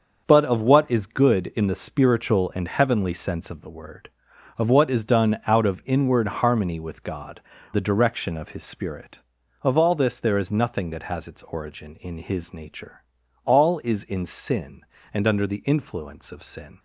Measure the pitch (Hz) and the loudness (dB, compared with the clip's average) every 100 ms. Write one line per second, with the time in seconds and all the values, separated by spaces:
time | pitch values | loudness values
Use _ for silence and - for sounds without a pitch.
0 | _ _ - 147 143 113 110 143 151 117 | _ _ 6 6 6 0 6 6 6 -2
1 | 98 - 135 101 90 - 101 92 - - | -2 2 4 4 0 -2 -2 -2 -4 2
2 | 131 117 - 104 92 95 85 - 139 113 | 4 4 2 0 0 -4 -4 0 2 2
3 | 92 87 - 85 - 80 90 80 78 78 | 0 -4 -4 -6 -6 -14 -14 -16 -16 -18
4 | - _ _ _ - - 113 135 151 123 | -20 _ _ _ -18 -4 4 4 4 0
5 | 107 117 110 104 - 113 107 92 - 131 | 2 2 4 0 2 2 2 -2 -2 0
6 | 135 123 107 - 120 120 92 82 80 - | 2 2 0 0 2 2 0 -4 -8 -10
7 | - 76 - - _ - - 104 95 101 | -10 -10 -12 -18 _ -20 -4 -4 0 2
8 | 117 - - 80 78 80 - - 90 73 | 2 0 -8 -8 -10 -12 -14 -10 -10 -10
9 | - - _ _ _ _ 139 135 165 165 | -16 -20 _ _ _ _ 0 2 2 2
10 | 127 - 117 101 95 104 117 - 87 80 | 0 0 0 0 0 -2 -2 -2 -6 -8
11 | - 85 82 - - 82 76 - 78 78 | -8 -8 -8 -18 -10 -10 -10 -14 -18 -14
12 | 90 82 - 95 85 80 78 - - - | -12 -12 -6 -6 -6 -14 -16 -16 -18 -20
13 | _ _ _ _ - 131 160 175 120 104 | _ _ _ _ 2 4 4 0 -2 -4
14 | - 95 90 - - 120 71 73 _ _ | -4 -6 -6 -10 -4 -4 -6 -18 _ _
15 | _ 104 107 104 101 104 - 147 - 87 | _ -2 0 0 -2 -4 -2 -2 -2 -10
16 | 73 71 - - - - 76 - | -10 -16 -18 -16 -14 -14 -16 -20